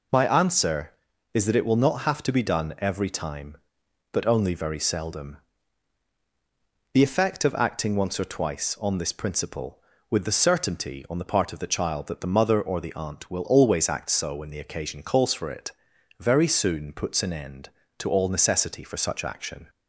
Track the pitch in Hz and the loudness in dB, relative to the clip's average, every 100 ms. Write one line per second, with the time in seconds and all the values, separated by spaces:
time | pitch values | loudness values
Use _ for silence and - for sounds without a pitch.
0 | _ 131 131 147 180 - 85 78 73 _ | _ 2 6 4 4 2 0 -2 -6 _
1 | _ _ _ 117 104 110 110 113 135 151 | _ _ _ 0 2 2 2 4 4 2
2 | 156 143 - 131 107 82 80 - 98 92 | -2 0 0 0 2 0 -2 -4 -4 -2
3 | 98 - 80 73 71 73 _ _ _ _ | -4 -4 -6 -8 -12 -16 _ _ _ _
4 | _ - 110 117 95 85 80 76 - 85 | _ -2 2 4 2 0 -4 -2 -4 -4
5 | 82 80 71 71 _ _ _ _ _ _ | -6 -8 -12 -14 _ _ _ _ _ _
6 | _ _ _ _ _ _ _ _ _ 131 | _ _ _ _ _ _ _ _ _ 4
7 | 135 - 190 - 147 - 120 - 107 101 | 4 4 0 2 0 2 -2 0 -2 0
8 | 95 - 92 - 80 73 - - 104 95 | 0 -2 -6 -4 -4 -4 -6 -4 -2 -2
9 | 82 - 104 87 - 73 65 - _ _ | -4 -4 -4 -4 -6 -8 -10 -12 _ _
10 | _ 107 95 - 170 175 - 82 - 67 | _ 0 0 2 2 2 0 -4 -6 -10
11 | - 87 90 101 90 78 - - 85 76 | -8 -8 0 0 0 -4 -4 -2 0 -2
12 | - - 90 101 110 107 - 90 80 78 | -6 -6 2 2 4 2 2 -4 -6 -8
13 | 76 76 - 90 - 135 123 85 - 69 | -8 -10 -8 -8 4 6 8 4 2 -2
14 | - - 78 73 76 73 71 82 78 73 | -2 -4 -2 -6 -8 -10 -8 -8 -8 -10
15 | - 131 127 - 78 65 - _ _ _ | 0 2 2 -2 -6 -8 -12 _ _ _
16 | _ _ 120 135 160 - 98 80 73 - | _ _ 2 4 4 2 2 0 -6 -6
17 | - - 95 80 69 67 67 _ _ _ | -4 -2 -4 -6 -8 -14 -18 _ _ _
18 | - 98 95 92 - 92 - - - - | 0 2 2 2 2 2 -2 -8 -10 -4
19 | - - - - - 69 78 _ | -4 -4 -8 -8 -12 -14 -18 _